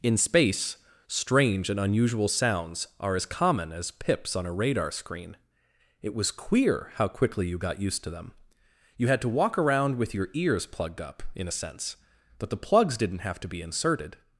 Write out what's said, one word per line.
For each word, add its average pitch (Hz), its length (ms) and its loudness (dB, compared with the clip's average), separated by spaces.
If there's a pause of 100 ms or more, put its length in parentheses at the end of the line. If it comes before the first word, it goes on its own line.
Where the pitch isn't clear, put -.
In 113 140 4
space - 600 2 (300)
strange 117 600 2
and 101 120 0
unusual 107 480 2
sounds 85 600 0 (120)
are 98 160 0
as 92 120 0
common 90 460 0
as 85 180 -8
pips - 460 -2
on 90 100 -2
a 87 60 -4
radar 92 400 0
screen. 87 460 -12 (640)
It 104 120 -4
was 110 180 -2
queer 214 640 2
how 104 120 2
quickly 104 400 0
you 87 100 -4
got 87 220 -4
used 98 240 -2
to 87 60 -8
them. 82 240 -12 (640)
You 120 100 2
had 131 140 2
to 127 60 -2
walk 160 300 0
around 139 380 2
with 117 180 -2
your 95 200 -2
ears 151 320 2
plugged 82 340 -6
up, 73 220 -10 (120)
in 92 140 -6
a 87 40 -6
sense, - 460 -8 (420)
but 104 120 -6
the 107 60 -2
plugs 180 420 4
didn't 92 220 -2
have 92 200 -6
to 95 80 -8
be 85 140 -8
inserted. 82 560 -4 (220)